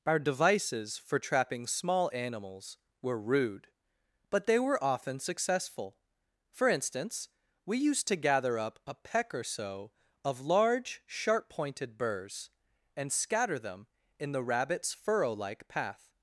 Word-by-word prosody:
Our 155 Hz, +1 st, +4 dB
devices 145 Hz, -, +3 dB
for 140 Hz, -, -1 dB
trapping 125 Hz, -2 st, 0 dB
small 180 Hz, +5 st, +2 dB
animals 105 Hz, -6 st, -7 dB, 0.2 s
were 125 Hz, -2 st, -1 dB
rude, 120 Hz, -2 st, +1 dB, 0.6 s
but 200 Hz, 0 st, +1 dB
they 225 Hz, 0 st, +7 dB
were 265 Hz, +3 st, +2 dB
often 135 Hz, 0 st, 0 dB
successful. 180 Hz, -, -2 dB, 0.5 s
For -, -, +2 dB
instance, -, -, 0 dB, 0.4 s
we 215 Hz, +5 st, +1 dB
used 290 Hz, 0 st, +3 dB
to 200 Hz, -, +4 dB
gather 135 Hz, -7 st, +3 dB
up 110 Hz, 0 st, -4 dB
a 140 Hz, -, -8 dB
peck 230 Hz, +1 st, -1 dB
or -, -, -3 dB
so 100 Hz, +1 st, -6 dB, 0.3 s
of 135 Hz, -2 st, -2 dB
large, 220 Hz, -, +3 dB
sharp 220 Hz, 0 st, 0 dB
pointed 140 Hz, -7 st, -6 dB
burrs 100 Hz, -5 st, -4 dB, 0.5 s
and 140 Hz, 0 st, -4 dB
scatter 220 Hz, -, +2 dB
them 100 Hz, -3 st, -11 dB, 0.3 s
in 145 Hz, -1 st, -5 dB
the 135 Hz, -2 st, -1 dB
rabbit's 125 Hz, +8 st, 0 dB
furrow 210 Hz, -, +1 dB
like 105 Hz, -2 st, -8 dB
path. -, -, -5 dB
135 Hz, 140 wpm, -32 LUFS, 115-185 Hz, 0.6 s, they